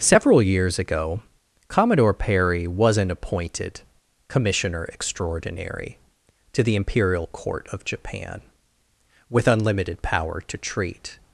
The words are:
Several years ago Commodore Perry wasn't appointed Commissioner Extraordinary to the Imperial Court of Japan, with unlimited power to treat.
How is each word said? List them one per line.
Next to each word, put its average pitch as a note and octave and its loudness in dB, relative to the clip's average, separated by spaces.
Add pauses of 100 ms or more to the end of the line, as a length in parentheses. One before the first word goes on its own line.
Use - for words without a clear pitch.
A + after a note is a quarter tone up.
Several G#3 6
years F#2 2
ago E2 -4 (460)
Commodore D#3+ 4
Perry F2+ 0
wasn't G2+ 2
appointed F2 -6 (480)
Commissioner G2 -2
Extraordinary - -8 (560)
to B2+ 2
the G#2+ 2
Imperial F#2 0
Court - -8
of - -10
Japan, - -10 (880)
with A#2 2
unlimited G#2 0
power E2 -4
to - -10
treat. - -8 (140)